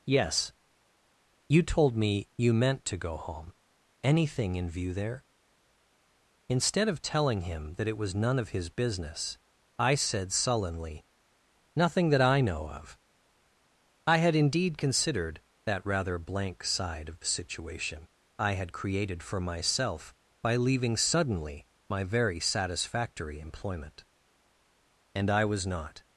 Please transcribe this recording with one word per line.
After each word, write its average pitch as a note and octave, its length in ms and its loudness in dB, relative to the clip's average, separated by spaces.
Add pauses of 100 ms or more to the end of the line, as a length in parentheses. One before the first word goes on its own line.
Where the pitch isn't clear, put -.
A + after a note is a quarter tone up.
"Yes. - 460 0 (960)
You D#3 140 6
told D3 340 2
me G#2 400 2
you A#2 160 4
meant B2+ 340 2
to F#2+ 120 -6
go E2 180 -6
home. E2 380 -10 (500)
Anything C#3 520 2
in F2+ 140 -2
view F2+ 240 -4
there?" A2 300 -4 (1200)
Instead F#3 400 2
of E3 140 -2
telling C3+ 400 0
him D#2+ 320 -6
that G#2+ 140 -2
it G#2+ 100 -4
was G2+ 160 -2
none A#2 240 2
of A2+ 120 -2
his F2 200 -4
business F2+ 680 -4 (400)
I B2 160 4
said G2 380 -2
sullenly: E2 720 -2 (720)
"Nothing E3+ 340 4
that C#3 120 6
I C3 180 6
know D#2+ 300 0
of." - 280 -14 (1080)
I D#3+ 120 6
had E3 160 6
indeed D#3 440 4
considered A2 640 0 (240)
that G2 200 -2
rather F#2+ 320 0
blank F#2+ 460 -6
side D#2+ 440 -4
of E2 120 -14
the - 60 -10
situation - 840 -6 (300)
I G2+ 160 0
had F#2 180 -4
created G2 500 -4
for - 180 -4
myself F2 720 -2 (280)
by A#2 140 2
leaving B2 400 2
suddenly F2+ 680 0 (240)
my G2 140 -2
very F#2+ 360 0
satisfactory F2 1000 -4
employment. D#2 640 -8 (1080)
And G2 160 2
I G#2 140 4
was G#2 220 0
not E2+ 380 -6 (120)